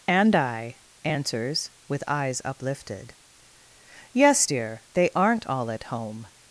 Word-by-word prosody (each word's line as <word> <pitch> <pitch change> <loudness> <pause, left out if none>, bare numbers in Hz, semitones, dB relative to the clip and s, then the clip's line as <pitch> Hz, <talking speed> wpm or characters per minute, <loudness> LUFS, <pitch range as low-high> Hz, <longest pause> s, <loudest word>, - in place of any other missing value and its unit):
And 195 +3 +6
I 120 -6 -1 0.3
answers, 140 -2 -2 0.2
with 140 0 -4
eyes 140 -3 -2
uplifted, 135 +1 -8 1.0
"Yes, 285 +2 +7
dear! 115 -5 -4
they 180 -1 +4
aren't 220 +6 +3
all 125 -3 -3
at 110 - -8
home." 115 -2 -9
135 Hz, 120 wpm, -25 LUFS, 115-180 Hz, 1.0 s, Yes